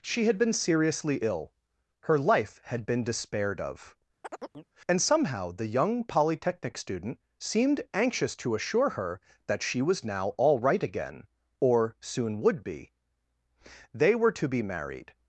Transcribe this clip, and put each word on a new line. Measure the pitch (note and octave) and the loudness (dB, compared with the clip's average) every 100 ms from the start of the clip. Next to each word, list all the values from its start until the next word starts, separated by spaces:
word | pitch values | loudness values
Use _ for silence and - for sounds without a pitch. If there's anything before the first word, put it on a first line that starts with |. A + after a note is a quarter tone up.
She | - - | -4 2
had | A3 G3 | 2 4
been | A3+ | 2
seriously | A3 - D#3+ D#3+ D3+ D#3 C3+ | 2 2 4 4 2 -2 0
ill; | A2 F2 D2+ _ _ _ _ _ | 0 -2 -8 _ _ _ _ _
her | - D#3 | 0 2
life | D3 G#3 G#2+ - | 4 2 0 -10
had | - A#2+ G#2+ | -8 -6 -2
been | B2 | -2
despaired | A#2 A2 - G#2+ G2+ F2 | 0 -4 -4 -2 -2 -2
of; | D2 C#2 - _ _ _ - - - D3 - _ - | -6 -8 -16 _ _ _ -16 -14 -14 -16 -20 _ 0
and | F3+ | 0
somehow | - D#4 A3 G#2 F2 | 4 4 2 -2 -6
the | F2+ A2 | -6 -2
young | A#2 F3+ A#3+ | 0 0 0
Polytechnic | A3+ E3 D#3 D#3+ F3+ F3+ C3 - | 0 2 2 0 -2 -4 -8 -8
student | - F#2 G2 - _ _ | -8 -6 -6 -10 _ _
seemed | - G#3+ C4 D4 - | -4 0 2 0 -2
anxious | F3+ B3 - C3 - | -2 0 0 -2 -2
to | B2+ | -2
assure | G#2+ - A3 C#4 - | -2 0 0 0 -2
her | F2+ F2 _ _ - | -6 -8 _ _ -4
that | G#2 | -4
she | - B2+ | -2 -2
was | C#3+ F#3+ | 0 0
now | A2+ G2 G2 - | -2 -4 -4 2
all | C3+ C3 | 2 4
right | B2+ G3 | 2 0
again, | A#2+ F#2 C#2 C#2+ - _ _ _ | -2 -4 -6 -10 -20 _ _ _
or | C3 A#2 A2+ - | 4 4 2 -4
soon | - - A2+ G#2+ | -8 -4 -4 2
would | F3+ D#3+ | 0 0
be. | F#2+ D2 - _ _ _ _ _ _ _ - - - | -8 -10 -12 _ _ _ _ _ _ _ -20 -20 -20
They | A2 D#3 | 2 4
were | A#3 A3+ | 6 2
to | - D3 | 2 -2
be | B2 | 0
married | G2+ F2 D2 C2 - _ | -2 -4 -6 -10 -14 _